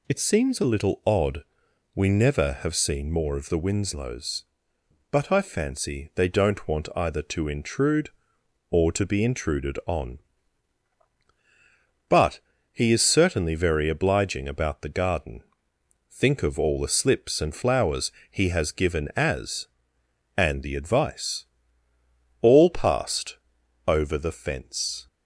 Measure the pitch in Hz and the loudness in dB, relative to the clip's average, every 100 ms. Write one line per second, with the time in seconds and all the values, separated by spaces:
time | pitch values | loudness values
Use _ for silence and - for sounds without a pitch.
0 | _ 139 - 208 262 247 139 107 98 - | _ -4 2 2 2 0 0 2 0 0
1 | - 104 71 73 - _ _ _ _ - | 0 2 2 -2 -14 _ _ _ _ 0
2 | 98 101 123 - 71 65 82 - - 71 | 2 4 2 2 0 -2 -4 -2 -2 -2
3 | 71 82 76 71 - 82 92 104 98 76 | -2 -2 -2 -4 -2 -2 0 -2 -4 -6
4 | 65 60 - - _ _ _ _ _ _ | -10 -10 -10 -10 _ _ _ _ _ _
5 | _ 143 - 196 196 - 71 - - 69 | _ -2 2 0 0 -6 -6 -6 -8 -8
6 | 73 - 92 101 101 101 - 78 - - | -8 0 2 4 2 0 -2 -4 -4 -4
7 | 85 76 - - 76 73 - - 143 151 | -2 -4 -6 -4 -4 -4 -8 0 0 0
8 | 147 _ _ _ _ _ _ 87 82 - | -4 _ _ _ _ _ _ 2 2 2
9 | 98 101 113 127 - 71 69 67 - 85 | 0 2 0 0 -2 -2 -4 -6 -4 -4
10 | 62 64 _ _ _ _ _ _ _ _ | -6 -12 _ _ _ _ _ _ _ _
11 | _ _ _ _ _ _ _ _ _ _ | _ _ _ _ _ _ _ _ _ _
12 | _ 175 98 - _ _ _ - 117 113 | _ 4 4 0 _ _ _ 0 4 4
13 | - - 175 - 85 80 87 78 76 78 | 4 4 4 2 -2 0 2 2 0 0
14 | 95 101 98 65 67 69 78 - 73 95 | 2 2 0 -4 -8 -4 -4 -4 -8 -4
15 | 92 82 - 58 _ _ _ _ _ _ | -2 -2 -6 -18 _ _ _ _ _ _
16 | _ - 127 143 78 69 76 69 69 - | _ 0 0 2 -2 0 0 0 -2 0
17 | 135 120 - - 78 - 123 131 95 67 | 0 0 -2 -6 -6 -2 -2 0 0 -2
18 | - - _ - 90 85 76 - 92 82 | -6 -10 _ -2 0 0 -2 0 0 0
19 | 73 - 151 73 50 - - _ _ _ | -4 -2 -2 -2 -6 -12 -12 _ _ _
20 | _ _ _ - 85 69 71 69 76 120 | _ _ _ 0 0 0 -4 -6 0 0
21 | 151 - - - _ _ _ _ _ _ | 0 -6 -10 -10 _ _ _ _ _ _
22 | _ _ _ _ 117 139 175 - 101 67 | _ _ _ _ 6 8 8 4 0 0
23 | - - - - _ _ _ _ - 78 | -4 -8 -8 -16 _ _ _ _ 0 0
24 | 73 76 80 - - 65 - - - - | 0 -2 -4 -6 -8 -8 -10 -8 -8 -8
25 | - _ | -16 _